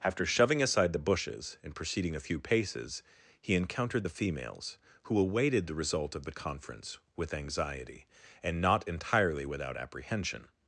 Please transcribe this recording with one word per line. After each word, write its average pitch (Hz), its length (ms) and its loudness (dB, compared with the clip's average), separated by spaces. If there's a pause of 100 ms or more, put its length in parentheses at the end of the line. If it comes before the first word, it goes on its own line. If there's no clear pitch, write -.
After 92 220 0
shoving 135 380 4
aside 92 300 4
the 82 60 0
bushes, 76 640 -2
and - 140 -12
proceeding 80 400 -2
a 71 100 -8
few 82 140 -2
paces, 98 640 -2 (360)
he - 140 0
encountered 104 520 0
the 95 60 -2
females, 64 720 -4 (240)
who 107 160 2
awaited 104 480 4
the 80 80 -4
result 78 400 -2
of 76 100 -6
the - 60 -6
conference - 680 -8 (180)
with 80 160 -2
anxiety, 71 720 -6 (340)
and 85 200 0
not 95 260 6
entirely 85 580 2
without 71 300 -6
apprehension. 69 760 -6 (180)